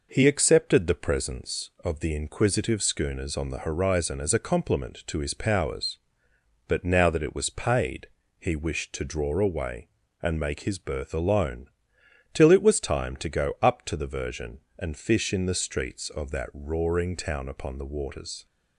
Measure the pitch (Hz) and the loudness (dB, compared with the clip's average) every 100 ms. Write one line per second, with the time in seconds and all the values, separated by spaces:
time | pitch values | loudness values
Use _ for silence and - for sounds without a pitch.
0 | _ - 139 143 - 160 - - 82 82 | _ 6 6 6 6 6 8 4 4 0
1 | - 69 - 64 - - - _ - 76 | 0 -2 -2 -8 -8 -10 -10 _ -6 -2
2 | 82 76 76 - 107 107 107 107 - - | -2 -2 -6 2 2 2 0 0 -2 -2
3 | 71 67 67 - 69 65 82 78 95 90 | -4 -4 -6 -6 -6 -4 -4 0 2 2
4 | - 67 73 113 - 175 - 76 62 - | 0 -4 0 0 2 -2 2 -2 -2 -12
5 | - 80 71 - 113 104 78 50 - - | -6 -4 -4 -2 0 2 0 -4 -8 -10
6 | _ _ _ _ _ _ - 80 90 90 | _ _ _ _ _ _ -2 0 4 6
7 | 87 80 73 71 - - - 123 69 - | 6 4 -4 -4 -6 -4 0 0 0 -6
8 | - _ _ _ - 78 82 78 - - | -16 _ _ _ -4 -2 -2 -4 -6 -8
9 | 69 76 71 82 104 78 64 60 - _ | -6 -2 -2 2 0 0 -4 -6 -14 _
10 | _ _ 85 80 76 73 - 95 - 67 | _ _ -2 0 -2 -2 -4 -4 -4 -6
11 | 67 80 87 104 76 60 65 _ _ _ | -4 -2 2 2 0 -4 -16 _ _ _
12 | _ _ _ - 156 190 208 214 - 71 | _ _ _ 6 8 8 6 2 -2 -2
13 | 64 69 80 76 71 - 120 - - 78 | -2 -6 -4 -2 -2 2 2 2 -8 -6
14 | 67 69 64 60 60 - _ - 85 76 | -4 -4 -6 -6 -12 -14 _ -8 -6 -6
15 | - 110 - 98 92 90 - - 64 - | 0 2 2 0 0 -2 -4 -4 -6 -8
16 | - - 71 73 58 73 73 80 85 87 | -10 -6 -4 -6 -6 -10 -4 -2 2 0
17 | 90 80 - 73 65 67 73 67 69 73 | 0 -4 -4 -4 -6 -8 -8 -8 -8 -6
18 | 69 - - - - _ _ | -6 -8 -12 -14 -16 _ _